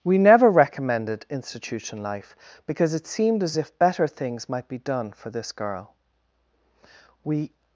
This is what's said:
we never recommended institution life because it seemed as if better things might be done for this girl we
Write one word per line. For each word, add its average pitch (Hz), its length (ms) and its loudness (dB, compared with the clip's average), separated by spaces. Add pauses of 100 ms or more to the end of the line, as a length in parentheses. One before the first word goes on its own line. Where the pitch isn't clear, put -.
we 180 140 2
never 220 320 8
recommended 120 800 2
institution 120 720 -10
life 101 340 -10 (300)
because 160 300 -2
it 160 100 -6
seemed 220 380 0
as 160 120 -4
if 151 220 -6
better 175 300 2
things 120 420 -8
might 127 180 -8
be 127 120 -12
done 120 340 -6
for - 160 -16
this 113 220 -10
girl 101 420 -10 (1300)
we 151 280 -4 (240)